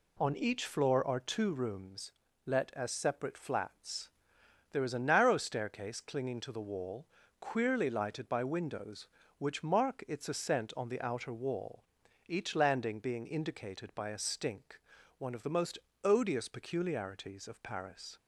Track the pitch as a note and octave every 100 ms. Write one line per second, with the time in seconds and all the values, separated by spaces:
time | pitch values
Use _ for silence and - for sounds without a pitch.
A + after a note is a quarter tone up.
0 | _ - C#3+ - A#3 B3 - - C#3 C3
1 | C#3+ B2 - - G#3+ C#3 A#2+ G2 F#2+ G2
2 | - _ _ _ - C3 C3 C#3+ B2 -
3 | D3+ - C#3 - - A#2 F#2+ _ - -
4 | - _ _ _ - _ _ D3 C3 B2
5 | C3 E3+ B3+ E3+ - A#2 G#2 - G2+ A#2
6 | - D3 B2+ A#2+ - A2 G#2 G2 F#2 A2
7 | - _ _ _ - A3+ A#3+ B3+ D3 A#2
8 | G#2 A#2+ A#2+ A#2+ B2+ E3 D#3+ G#2+ G#2+ G#2
9 | - _ _ _ C#3+ D3 D#3 F#3+ C4+ -
10 | - D3 - C#3+ - C#3 A2 - A#2+ B2
11 | B2 A#2+ - A#2 C3 G#2+ - - _ _
12 | _ _ - E3+ - D#3+ D3 C3+ A2+ G#2+
13 | B2+ A#2+ A#2 D#3+ D#3+ - G#2 F#2+ G2+ -
14 | G#2 G#2 - - C#3+ G2 _ - _ -
15 | - _ C3 A#2+ C#3+ E3+ E3+ - _ _
16 | G3 A3 G#3+ B2 - B2+ - E3+ F3+ C3+
17 | F#2+ F#2+ G2 G2 - A2 - G2+ F#2 -
18 | - -